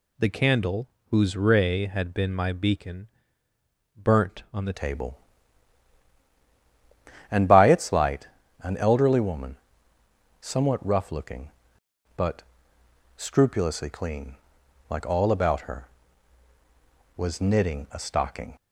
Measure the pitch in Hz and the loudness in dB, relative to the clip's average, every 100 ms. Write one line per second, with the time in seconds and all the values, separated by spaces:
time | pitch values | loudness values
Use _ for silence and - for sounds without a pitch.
0 | _ _ 110 - 135 127 92 101 127 _ | _ _ -4 0 0 2 0 -4 -8 _
1 | _ 107 98 92 104 110 90 92 98 98 | _ 2 2 2 4 4 4 -2 -4 -4
2 | 90 90 95 92 90 90 101 101 95 90 | -4 -4 -4 -2 -4 0 0 0 -6 -14
3 | 104 _ _ _ _ _ _ _ _ - | -16 _ _ _ _ _ _ _ _ -4
4 | 101 110 98 - - 104 98 95 71 71 | 4 4 2 -6 -10 -6 -6 -4 -6 -6
5 | 65 67 _ _ _ _ _ _ _ _ | -8 -10 _ _ _ _ _ _ _ _
6 | _ _ _ _ _ _ _ _ _ _ | _ _ _ _ _ _ _ _ _ _
7 | - - - 104 95 98 104 175 - 87 | -20 -20 -4 0 8 8 8 4 2 0
8 | 73 71 - _ _ _ 87 98 104 123 | 0 -2 -14 _ _ _ -8 -2 2 2
9 | 139 131 101 78 65 67 _ _ _ _ | 2 2 -2 -6 -10 -14 _ _ _ _
10 | _ _ _ _ - 131 139 120 95 101 | _ _ _ _ -6 -2 -2 -2 0 -2
11 | - 76 - 62 69 _ _ _ _ _ | -2 -10 -10 -14 -14 _ _ _ _ _
12 | _ - 87 - _ _ _ _ _ _ | _ -4 -4 -4 _ _ _ _ _ _
13 | _ - - - 135 107 85 - 76 - | _ -18 -2 2 2 2 -4 -4 -10 -8
14 | 85 73 67 67 _ _ _ _ _ 76 | -10 -8 -12 -18 _ _ _ _ _ -8
15 | 71 87 104 98 87 73 - 65 - _ | -4 0 0 2 0 0 -6 -14 -14 _
16 | _ _ _ _ _ _ _ _ _ _ | _ _ _ _ _ _ _ _ _ _
17 | _ - 87 - 95 107 92 73 71 - | _ -6 -6 -2 2 2 0 -4 -12 -14
18 | - 73 69 - - - _ | -4 -4 -4 -8 -14 -16 _